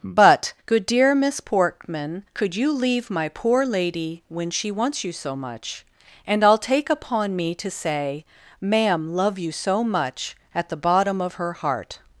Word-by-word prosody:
But, 95 -2 +7
good 225 -3 +1
dear 260 +3 +5
Miss 280 0 +1
Portman, 175 -3 -2
could 200 -5 -2
you 270 +8 +1
leave 250 -3 -1
my 160 -4 -2
poor 240 - +2
lady 170 -5 -3
when 170 +1 -5
she 210 +5 -2
wants 240 +8 -2
you 180 - -5
so 145 -5 -7
much; 125 -4 -9 0.4
and 210 +1 +1
I'll 210 +1 +9
take 270 +6 0
upon 225 -10 -1
me 170 -1 -2
to 195 +3 -6
say, 150 -4 -4 0.3
ma'am, 195 -6 +1
love 195 +3 0
you 170 -3 -5
so 195 +7 -1
much 180 - -2 0.2
at 170 0 -2
the 165 - -5
bottom 185 +4 +2
of 180 0 -4
her 175 -2 -4
heart? - - -4
190 Hz, 170 wpm, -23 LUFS, 165-225 Hz, 0.4 s, I'll